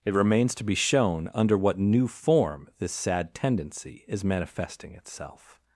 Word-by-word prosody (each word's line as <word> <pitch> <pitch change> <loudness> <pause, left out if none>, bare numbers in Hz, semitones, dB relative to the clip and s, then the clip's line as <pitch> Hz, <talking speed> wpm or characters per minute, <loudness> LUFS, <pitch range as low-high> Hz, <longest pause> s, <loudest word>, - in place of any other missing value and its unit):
It 105 -1 -2
remains 110 +5 +3
to 130 - -9
be 105 -3 -1
shown 90 - +2
under 110 -1 +3
what 100 0 +1
new 110 +6 +3
form 115 - +1
this - - -5
sad 90 -2 -3
tendency 115 - -4
is 100 -1 -6
manifesting 95 -4 -5
itself. - - -16
100 Hz, 155 wpm, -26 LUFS, 90-120 Hz, -, remains